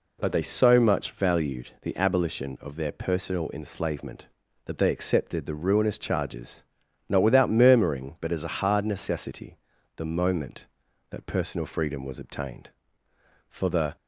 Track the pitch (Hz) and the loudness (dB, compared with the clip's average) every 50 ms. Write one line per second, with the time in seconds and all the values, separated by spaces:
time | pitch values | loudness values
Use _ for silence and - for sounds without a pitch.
0 | _ _ _ _ - 98 87 85 78 - - - 131 120 123 123 120 107 98 - | _ _ _ _ -4 0 0 0 -2 -2 0 4 6 6 6 6 6 4 4 2
1 | - - - - 98 92 87 85 80 71 65 62 62 - - _ - 87 - - | 0 -8 -4 0 0 2 2 2 0 -2 -4 -6 -10 -12 -18 _ -8 -8 -2 0
2 | 92 98 90 90 87 80 - - - 69 67 - - 73 71 80 78 73 - - | 0 2 2 2 0 0 -4 -6 -6 -8 -8 -8 -10 -12 -8 -4 -6 -6 -6 -4
3 | - - 92 90 - - 92 87 80 71 - 73 78 - - - 82 80 78 71 | -2 -2 -2 -2 -2 -4 -4 -4 -4 -4 -6 -8 -10 -10 -6 -4 -2 -2 -2 -4
4 | - 67 57 - - _ _ _ _ _ _ _ _ - 82 - 98 90 73 - | -8 -12 -12 -14 -18 _ _ _ _ _ _ _ _ -10 -2 0 0 0 2 0
5 | - - - 104 - _ - 82 69 78 76 76 80 92 101 107 107 110 101 - | 0 2 2 2 0 _ -6 -4 -4 -4 -6 -2 0 2 2 2 2 0 -2 -4
6 | - - 90 78 71 64 - 60 58 - - - _ _ _ _ _ _ _ _ | -4 -2 -2 -2 -2 -4 -8 -10 -10 -10 -12 -12 _ _ _ _ _ _ _ _
7 | _ _ 98 95 98 113 120 131 123 80 110 113 123 127 131 120 101 82 71 65 | _ _ 4 4 6 6 6 6 4 4 4 6 8 8 8 8 6 2 0 -2
8 | 65 69 78 _ - 80 85 78 80 82 - - - 98 104 104 101 110 104 92 | -6 -10 -10 _ -4 -4 -2 -2 -4 -6 -6 -2 0 2 2 2 2 0 -4 -2
9 | - - 87 85 - - - - 101 104 - _ _ _ _ _ _ _ _ - | -2 -2 -2 -2 -4 -8 -8 -10 -12 -14 -16 _ _ _ _ _ _ _ _ -6
10 | 80 80 82 85 90 92 92 82 71 58 - - - _ _ _ _ _ _ _ | -4 -2 0 2 2 2 2 0 -4 -6 -10 -16 -20 _ _ _ _ _ _ _
11 | _ _ - - - - - 95 85 - - 90 80 - - 82 80 73 69 69 | _ _ -14 -12 -10 -4 -2 -2 -2 -2 -2 -4 -6 -4 -2 -4 -2 -2 -4 -6
12 | 67 67 65 - 64 _ - - 71 67 57 50 - - _ _ _ _ _ _ | -8 -8 -10 -10 -12 _ -6 -6 -6 -6 -8 -12 -18 -20 _ _ _ _ _ _
13 | _ _ _ _ _ _ _ _ _ _ - - 95 90 80 85 78 76 - _ | _ _ _ _ _ _ _ _ _ _ -6 -2 -2 0 0 0 0 -2 -4 _
14 | _ | _